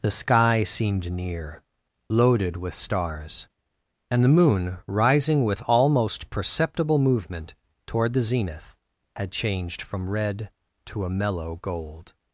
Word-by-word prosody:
The 105 - 0
sky 115 +1 +4
seemed 100 -6 +1
near, 85 -3 -8 0.5
loaded 110 -6 +2
with 90 -1 -7
stars, 80 -2 -2 0.6
and 125 0 +2
the - - +5
moon, 105 - +4
rising 135 +8 +3
with 100 -3 -1
almost 120 -1 +2
perceptible 160 -1 +1
movement 95 - -1 0.3
toward 115 +1 -1
the 130 - +1
zenith, 110 -10 -3 0.4
had 100 -2 -6
changed 95 -5 -4
from 95 -2 -7
red 105 -1 -4 0.3
to 105 -4 -7
a 90 - -4
mellow 90 -4 -4
gold. 85 -2 -9
100 Hz, 125 wpm, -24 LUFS, 90-120 Hz, 0.6 s, the